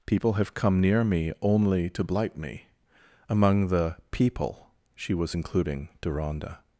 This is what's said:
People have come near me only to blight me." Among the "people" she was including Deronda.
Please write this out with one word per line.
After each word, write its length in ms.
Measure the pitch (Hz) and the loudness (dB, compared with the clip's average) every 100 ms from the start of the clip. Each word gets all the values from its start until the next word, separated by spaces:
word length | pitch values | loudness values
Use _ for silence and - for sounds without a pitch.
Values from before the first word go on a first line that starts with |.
People 280 | - 101 117 | 0 0 0
have 200 | 104 104 | 0 -2
come 260 | - 104 92 | 0 2 4
near 220 | 95 110 | 4 2
me 280 | 113 87 80 - | 2 0 -2 -2
only 480 | 101 107 104 92 87 | 2 2 4 2 -2
to 120 | - | -4
blight 340 | 87 92 117 - | -2 -2 -2 -6
me." 300 | 76 - _ _ _ _ _ _ - | -12 -12 _ _ _ _ _ _ -2
Among 380 | 107 101 101 95 | 4 4 4 2
the 300 | 90 82 - _ | 2 0 -4 _
"people" 600 | - 123 - 67 - - _ _ | 0 0 0 -6 -6 -20 _ _
she 180 | - - | -16 -4
was 220 | 87 85 | -2 -2
including 560 | 87 80 92 78 69 76 _ | -4 -2 -2 -2 -6 -10 _
Deronda. 580 | 85 73 76 76 71 - _ | -6 -4 -4 -6 -8 -14 _